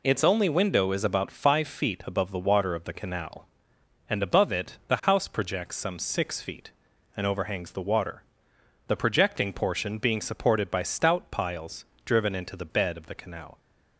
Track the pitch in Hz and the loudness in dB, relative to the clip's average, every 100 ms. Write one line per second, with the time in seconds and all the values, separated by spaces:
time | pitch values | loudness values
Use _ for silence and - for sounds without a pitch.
0 | 135 135 160 220 196 147 202 117 95 98 | 2 4 4 4 2 2 4 4 2 2
1 | 101 95 98 - 143 151 151 - 131 92 | 2 0 -2 2 2 2 -2 -2 -2 -2
2 | - 95 92 95 95 101 92 85 82 - | -4 -2 0 0 4 4 4 -2 -6 -8
3 | 92 90 80 - - _ _ _ _ _ | -6 -6 -8 -12 -20 _ _ _ _ _
4 | _ 104 95 185 175 92 - - - - | _ -2 4 4 4 0 -4 -14 -4 0
5 | - 196 - - 98 95 90 - 98 87 | 2 2 0 -4 -2 -4 -6 -6 -6 -6
6 | - - - - - 73 - _ _ _ | -4 -2 -2 -4 -8 -10 -16 _ _ _
7 | _ - 101 98 95 95 87 - 95 110 | _ -4 -2 0 -2 -6 -6 -6 0 0
8 | 90 - _ _ _ _ _ _ - 107 | 0 -8 _ _ _ _ _ _ -2 0
9 | 117 101 196 - 101 - 98 87 104 107 | 2 4 2 2 -4 0 -2 -2 -4 -2
10 | 117 110 - - 127 107 98 92 90 - | 0 -2 -4 0 2 2 0 -2 -2 2
11 | 165 180 - - 90 87 82 - - _ | 2 2 -4 -4 -4 -6 -10 -14 -18 _
12 | - 113 104 95 87 87 87 107 95 80 | 0 2 2 -4 -8 -10 -2 0 0 -4
13 | - - - 85 76 - _ _ _ | -10 -14 -12 -12 -14 -18 _ _ _